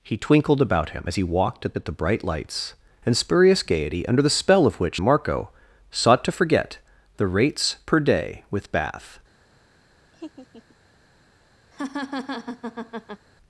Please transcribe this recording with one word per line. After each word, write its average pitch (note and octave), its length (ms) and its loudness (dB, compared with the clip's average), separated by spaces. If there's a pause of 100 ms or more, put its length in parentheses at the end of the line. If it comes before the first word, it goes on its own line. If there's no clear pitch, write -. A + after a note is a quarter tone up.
He A2+ 140 -6
twinkled D3+ 440 2
about F2+ 300 0
him - 140 -10
as E2+ 100 -6
he G2+ 80 0
walked F2+ 420 -2
at - 100 -6
at - 100 -8
the F2 60 -8
bright E2 320 -2
lights - 500 -8 (320)
and A#2+ 100 2
spurious F#3 480 4
gaiety D#2+ 420 -2
under B2+ 160 2
the D3 80 2
spell F#3 360 4
of - 140 2
which E2+ 220 -2
Marco F2 500 0 (400)
sought - 340 4
to - 80 -2
forget - 460 0 (380)
the G#2 100 0
rates G2 500 0 (100)
per D#3+ 120 2
day A2 520 0
with G2+ 200 -6
bath. - 480 -6 (4000)